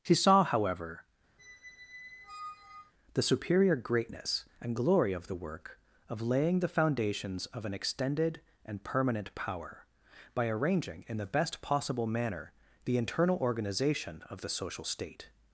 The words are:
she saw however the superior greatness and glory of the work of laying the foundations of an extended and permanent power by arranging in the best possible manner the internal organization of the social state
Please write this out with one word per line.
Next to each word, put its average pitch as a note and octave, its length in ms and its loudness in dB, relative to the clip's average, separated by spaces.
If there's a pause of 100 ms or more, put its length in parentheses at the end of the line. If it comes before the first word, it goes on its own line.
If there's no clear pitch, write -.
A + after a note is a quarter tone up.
she F3 120 8
saw F#3+ 280 8
however F2 640 0 (2000)
the B2+ 80 2
superior F3+ 520 4
greatness - 680 -4 (160)
and A#2 160 -4
glory B2+ 360 4
of F2+ 160 -4
the F#2+ 80 -4
work D#2+ 440 -10 (280)
of A2+ 140 -6
laying C#3+ 380 2
the F3 80 0
foundations A2 800 0
of G#2+ 160 -8
an G2+ 100 -4
extended D3 680 -2 (240)
and G#2 180 -8
permanent B2 500 0
power - 520 -8 (480)
by A#2+ 140 2
arranging A2 600 0
in A2+ 100 -4
the G#2 80 -2
best D#3 360 -2
possible C3+ 440 0
manner A2 460 -2 (320)
the B2 140 2
internal E3+ 400 2
organization A2+ 920 0
of F#2+ 120 -10
the F#2 80 -8
social - 340 -6
state - 460 -8 (240)